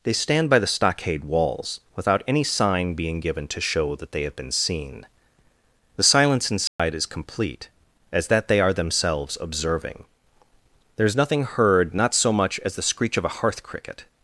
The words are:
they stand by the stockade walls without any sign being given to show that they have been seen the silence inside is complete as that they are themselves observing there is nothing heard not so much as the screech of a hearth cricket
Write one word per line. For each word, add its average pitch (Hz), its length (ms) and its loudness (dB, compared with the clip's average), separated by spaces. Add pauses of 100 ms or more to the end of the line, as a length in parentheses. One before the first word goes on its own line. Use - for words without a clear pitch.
they 117 100 0
stand 151 360 0
by 135 80 6
the 98 100 4
stockade 87 560 0
walls 76 560 -2 (140)
without 101 320 0
any 143 160 0
sign 92 520 0
being 82 260 -4
given 78 280 -4
to - 120 -8
show 73 360 -2
that - 160 -14
they 78 100 -4
have 73 140 -6
been 65 160 -10
seen 71 540 -4 (920)
the - 80 0
silence 139 460 4
inside 82 440 -2
is 78 120 -4
complete - 640 -6 (440)
as - 160 0
that 110 200 2
they 101 140 4
are 95 100 4
themselves 82 720 -2
observing 80 600 -4 (920)
there 110 100 4
is 107 100 2
nothing 143 280 2
heard 95 500 4
not 120 200 2
so - 180 2
much 98 280 2
as - 160 -4
the - 60 -10
screech - 360 -2
of 85 80 -2
a - 100 -4
hearth - 260 -2
cricket - 440 -14 (180)